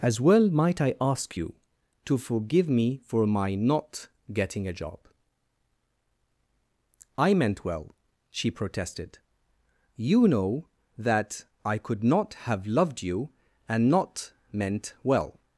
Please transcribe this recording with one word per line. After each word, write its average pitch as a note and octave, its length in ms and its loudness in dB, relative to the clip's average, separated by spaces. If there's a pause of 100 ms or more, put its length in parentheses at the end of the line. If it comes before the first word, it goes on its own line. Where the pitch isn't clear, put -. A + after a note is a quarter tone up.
As A2+ 180 0
well G3+ 300 6
might E3+ 320 0
I C3 180 2
ask C3+ 380 -2
you E2+ 200 -6 (500)
to C3+ 140 0
forgive A#2+ 500 0
me B2 360 0
for A2+ 220 0
my G2 300 0
not C3+ 500 -2 (260)
getting G2 360 -4
a F2 40 -6
job." D#2+ 360 -12 (2000)
"I F#3 160 2
meant A2 300 0
well," D#2+ 320 -8 (340)
she - 180 -4
protested. - 680 -8 (800)
"You G3+ 320 4
know A2+ 400 0 (280)
that A2 500 0 (180)
I G#2+ 140 -2
could A2+ 260 -4
not E3+ 300 2 (100)
have G2+ 200 -4
loved C3+ 380 -2
you F#2+ 280 -4 (360)
and A2+ 240 2
not - 440 -2 (180)
meant G2+ 500 -4
well." A#2 380 -2 (160)